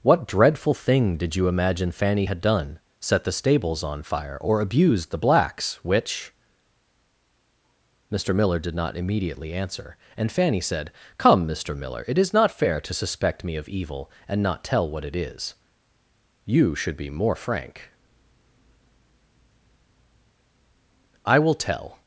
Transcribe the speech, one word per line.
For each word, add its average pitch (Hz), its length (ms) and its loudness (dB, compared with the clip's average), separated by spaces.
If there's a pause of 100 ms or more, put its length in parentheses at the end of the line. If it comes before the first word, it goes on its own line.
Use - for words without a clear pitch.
What 156 240 4
dreadful 139 460 4
thing 123 440 2
did 80 180 -2
you 92 120 2
imagine 90 440 0
Fanny 101 340 0
had 92 160 -4
done, 85 400 0 (220)
set - 240 0
the 95 80 -2
stables 85 500 0
on 73 180 -6
fire, 71 380 -6
or 107 220 2
abused 113 500 2
the 92 60 -6
blacks, 113 680 0
which?" - 500 -2 (1800)
Mister 98 240 -2
Miller 92 260 2
did 82 140 -4
not 85 220 -4
immediately 87 580 -4
answer; - 440 -8 (180)
and 110 160 -2
Fanny 143 300 0
said: 78 320 -6 (240)
"Come, 110 280 6
Mister 78 300 -4
Miller, 65 320 -8
it 139 100 0
is 185 140 2
not 214 180 4
fair 82 320 0
to - 140 -10
suspect - 500 -2
me 82 120 -4
of 76 120 -8
evil 73 400 -8 (200)
and 101 120 -2
not 95 240 -2
tell 101 240 0
what 76 160 -6
it 71 120 -8
is. - 400 -8 (920)
You 104 300 4
should 78 200 -6
be 73 140 -8
more 90 240 -2
frank." - 560 -8 (3250)
"I 131 140 6
will 160 160 2
tell - 400 -6 (100)